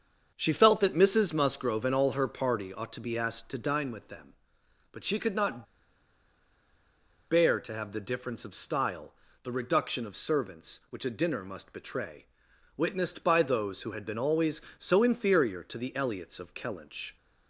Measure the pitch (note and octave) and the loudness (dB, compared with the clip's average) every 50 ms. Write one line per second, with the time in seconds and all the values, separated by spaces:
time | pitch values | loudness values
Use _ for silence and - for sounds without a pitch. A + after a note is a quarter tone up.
0 | _ _ _ _ _ _ _ - - D#3+ D3 - A3 A3 G#3+ - G3+ F#3+ - D#3+ | _ _ _ _ _ _ _ -2 -2 0 4 8 8 8 8 6 2 2 6 6
1 | F#3+ G3+ - A3 G#3+ F3 D#3 D#3 C#3+ C3+ - - - B2 A2 A2 A2 C3 C3 C3+ | 6 6 8 6 4 4 2 2 2 2 2 2 0 -2 -2 0 0 0 2 2
2 | C#3 C3+ A2+ C3+ C3+ B2+ - - C3+ B2+ A#2+ G#2 G2 F#2 F#2+ G2 A2+ - - B2+ | 2 2 2 0 -2 -2 -2 -2 0 0 0 0 -2 -8 -8 -10 -8 -8 -8 -8
3 | A2+ A#2 A#2 A#2 A#2 A2+ A2+ - - - - A#2+ G#2+ D3 C#3+ D3+ D3 C3 A2+ G2+ | -6 -4 -2 -2 -2 -2 -2 -4 -6 -6 -8 -4 -2 -2 -2 0 -2 -4 -8 -10
4 | - - G2+ E2 C#2 C#2 - _ _ _ _ _ _ _ _ _ _ _ - - | -12 -16 -18 -18 -18 -20 -20 _ _ _ _ _ _ _ _ _ _ _ -16 -4
5 | - - F#3+ G#3+ - A3+ F#3 G#3+ G#3 F#3+ B2 B2+ A#2 _ _ _ _ _ _ _ | -2 -2 -2 0 -2 -2 -2 0 -2 -2 -4 -8 -16 _ _ _ _ _ _ _
6 | _ _ _ _ _ _ _ _ _ _ _ _ _ _ _ _ _ _ _ _ | _ _ _ _ _ _ _ _ _ _ _ _ _ _ _ _ _ _ _ _
7 | _ _ _ _ _ _ E3 E3+ E3+ D3 A#2+ G#2 - - A2 A2 A2 G2+ G2+ A2 | _ _ _ _ _ _ 4 4 6 6 4 0 -4 -8 -8 -8 -8 -6 -6 -8
8 | G2 G#2+ B2 A#2+ - B2+ A#2 A2 - G#2+ - - - - D#3 C#3 C3 A2 F#2 D2+ | -4 -4 -6 -6 -4 -8 -8 -6 -8 -4 -2 -2 -2 0 0 0 0 -2 -4 -6
9 | D2 - _ _ _ _ _ _ _ B2+ A#2+ B2+ A#2+ - - G3+ - - - C3+ | -12 -16 _ _ _ _ _ _ _ -6 -6 -6 -2 2 0 0 2 0 -6 -6
10 | A#2 G#2 F#2 - - - D#3 C#3+ A#2+ G2 E2+ D#2+ - - - - _ _ - A#2 | -6 -6 -6 -4 -2 0 0 -2 -2 -4 -12 -10 -8 -10 -10 -10 _ _ -10 -6
11 | - B2+ A2+ F#2+ D#3+ F3 C#3+ G#2 F#2 F#2+ F#2+ F2+ - - - G2 - - - C3 | -6 -6 -2 -2 -2 -2 -2 -4 -6 -8 -10 -10 -10 -10 -12 -12 -12 -6 -6 -6
12 | G#2+ E2+ D2+ D2 - _ _ _ _ _ _ _ _ _ _ - D#3+ E3+ G3 F#3 | -6 -6 -10 -18 -20 _ _ _ _ _ _ _ _ _ _ -4 -4 -2 0 -2
13 | F3+ - - - _ F3+ E3 E3+ D#3+ B2+ C3 A2+ G#2 G2 F#2 - - A2+ F#2 G#2 | -2 -2 -2 0 _ 4 4 4 4 4 2 0 0 -2 -6 -6 -8 -8 -8 -6
14 | G2+ A2 G#2+ A2+ B2+ D3 D#3+ D#3+ E3 D#3 D3 - - - - _ - - F3+ G3 | -8 -6 -4 -2 0 0 2 2 2 0 0 -4 -8 -14 -16 _ 0 4 4 6
15 | A#3 B3 A#3 A#3+ - G3 F#3+ E3+ C#3 G#2+ F#2 F2 F2 - - A#2 A#2+ C3+ - C3+ | 6 4 2 2 2 4 4 4 4 2 -2 -8 -8 -8 -6 -6 -6 -6 -4 -2
16 | C#3 B2+ G#2+ F2+ E2 - - - F2 - _ - - B2 G#2 E2 D2 D2 - - | -2 -2 -2 -4 -6 -6 -6 -6 -6 -8 _ -8 -8 -8 -8 -8 -12 -12 -10 -10
17 | - - - _ _ _ _ _ _ | -10 -10 -12 _ _ _ _ _ _